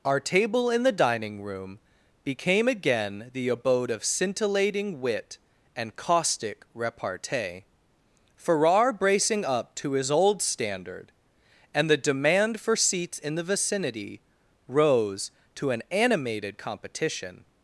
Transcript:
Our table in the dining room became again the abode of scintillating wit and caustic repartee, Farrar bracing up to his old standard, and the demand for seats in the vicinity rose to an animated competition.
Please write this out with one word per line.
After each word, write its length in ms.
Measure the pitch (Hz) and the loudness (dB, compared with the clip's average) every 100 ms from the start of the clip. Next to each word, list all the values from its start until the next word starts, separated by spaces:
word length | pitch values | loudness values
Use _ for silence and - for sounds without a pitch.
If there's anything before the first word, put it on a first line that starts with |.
Our 160 | - 139 | 0 0
table 520 | - 185 220 247 240 | 2 2 4 0 2
in 100 | 240 | 2
the 100 | 262 | 2
dining 520 | 190 131 117 107 104 | 4 2 2 -4 -6
room 360 | 101 95 95 98 _ _ _ _ | -6 -6 -8 -14 _ _ _ _
became 440 | - 131 180 196 240 | -8 -4 0 2 2
again 640 | 220 160 117 104 101 120 | 0 0 2 0 -6 -10
the 160 | 127 123 | -4 -2
abode 400 | 117 131 127 123 | 0 2 2 0
of 140 | 107 | -4
scintillating 1000 | - - 190 190 208 196 202 202 202 151 | -4 -2 -2 0 0 2 0 0 -6 -4
wit 360 | 123 104 - - _ _ _ - | -2 -2 -6 -20 _ _ _ -10
and 200 | 113 - | -8 -8
caustic 680 | - 170 160 - 110 - - | 2 2 2 -2 -6 -8 -16
repartee, 920 | 117 117 - 104 90 - 135 98 90 _ _ _ _ _ _ _ | -6 -6 -4 -6 -6 -4 -4 -4 -8 _ _ _ _ _ _ _
Farrar 600 | _ - 160 160 190 247 | _ 0 4 6 6 4
bracing 500 | 214 196 196 - 208 | 2 2 2 2 0
up 320 | 151 123 - - | 0 -2 -2 -8
to 160 | 147 | -2
his 180 | 135 131 | -2 2
old 320 | 147 196 214 | 4 4 2
standard, 720 | - - 110 95 90 90 87 _ _ _ _ _ _ | -4 -2 -4 -4 -8 -14 -16 _ _ _ _ _ _
and 160 | 147 156 | -2 2
the 80 | 151 | 4
demand 640 | 147 135 143 185 220 220 | 2 2 2 4 2 -2
for 160 | - 220 | -2 2
seats 400 | - 180 175 - | 2 0 -6 -8
in 180 | 147 160 | -6 -4
the 80 | |
vicinity 800 | 170 196 - 208 151 110 101 101 _ _ _ _ - | -2 -2 0 -2 -2 -4 -10 -12 _ _ _ _ -2
rose 640 | 131 151 123 107 98 - _ _ - | 2 4 4 2 -4 -10 _ _ -6
to 140 | 143 | -2
an 120 | 117 - | -2 -2
animated 680 | 190 247 202 123 107 101 98 | 0 2 2 0 -4 -6 -8
competition. 840 | 127 104 - - 156 - 92 90 _ _ | -10 -10 -10 -4 -4 -4 -10 -14 _ _